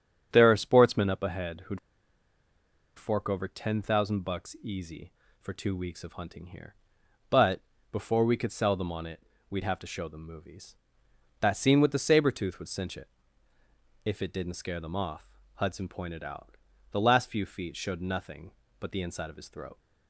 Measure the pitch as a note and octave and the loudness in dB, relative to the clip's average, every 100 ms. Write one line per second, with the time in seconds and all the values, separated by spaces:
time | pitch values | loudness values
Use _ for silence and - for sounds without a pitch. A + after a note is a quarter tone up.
0 | _ _ _ A#2 A#2 G#2+ - B2 A#2+ - | _ _ _ 10 10 8 6 8 8 6
1 | G2 F#2+ G2 F2+ F2 E2 - G2 _ _ | 0 0 -4 -4 -8 -10 -8 -10 _ _
2 | _ _ _ _ _ _ _ _ _ - | _ _ _ _ _ _ _ _ _ -14
3 | - G#2 - G2 F#2+ - A2 G#2+ G2 G#2+ | -4 -4 -2 -4 -4 -6 -4 -4 0 0
4 | G2+ G#2 F2+ F2+ - - - F#2+ E2+ E2 | 0 -2 -4 -8 -10 -14 -8 -8 -8 -14
5 | - _ _ _ - F#2+ G2+ F#2 F2+ E2 | -18 _ _ _ -12 -6 -4 -4 -6 -8
6 | F2 - E2+ F2 F2 E2+ - _ _ _ | -14 -12 -12 -12 -16 -16 -18 _ _ _
7 | _ _ _ C3+ G2+ F#2 _ _ _ G#2+ | _ _ _ 4 6 2 _ _ _ -10
8 | - A2+ A#2 A#2+ A#2 - G#2+ F#2+ F2 E2 | -2 2 2 2 -2 0 0 2 -2 -6
9 | E2 D#2+ _ _ _ G2 G2 F#2 - - | -8 -12 _ _ _ -4 -4 -6 -6 -8
10 | E2 D#2 D#2+ D#2+ C#2+ F2 - _ _ _ | -8 -10 -14 -14 -16 -20 -20 _ _ _
11 | _ _ _ _ G#2+ G2 C3+ C#3 D3 C#3 | _ _ _ _ 0 2 4 6 6 2
12 | - D#3 C#3+ - F#2+ - E2+ - F#2 - | 4 4 4 0 -6 -6 -12 -8 -8 -10
13 | - _ _ _ _ _ _ _ _ _ | -16 _ _ _ _ _ _ _ _ _
14 | G#2+ G2 F#2 F#2+ F2+ E2+ - E2+ D#2+ F#2+ | -6 -4 -6 -4 -6 -8 -8 -8 -6 -4
15 | F2+ D2+ - - _ - G2 - F#2 - | -4 -8 -18 -20 _ -4 -4 -4 -10 -8
16 | F2 E2 D2 C#2 - _ _ _ _ G2+ | -10 -8 -10 -12 -16 _ _ _ _ 0
17 | A2 B2 - A2 F#2+ - E2+ - - F2 | 4 4 2 -6 -6 -6 -10 -8 -6 -6
18 | F#2 F#2 - D2 F2 _ _ _ G2+ F#2+ | -4 -6 -8 -18 -18 _ _ _ -10 -6
19 | F2 - D#2+ D2+ - - C2 - _ _ | -8 -8 -12 -12 -16 -14 -16 -18 _ _